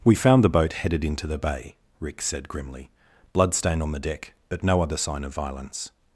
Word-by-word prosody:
"We 115 -2 +8
found 130 +2 +7
the 105 - +7
boat 80 -1 +3
headed 80 -2 -2
into 75 0 -4
the 75 0 -4
bay," 70 -4 -5 0.2
Rick - - -8
said - - -3
grimly. 65 -2 -11 0.4
"Bloodstain 90 -3 +2
on 75 - -4
the 70 - -5
deck, 70 - -7 0.2
but - - -7
no 95 -1 +4
other 80 -2 -2
sign 75 -2 -2
of 70 -1 -10
violence. 70 -2 -7
75 Hz, 205 wpm, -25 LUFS, 70-90 Hz, 0.4 s, We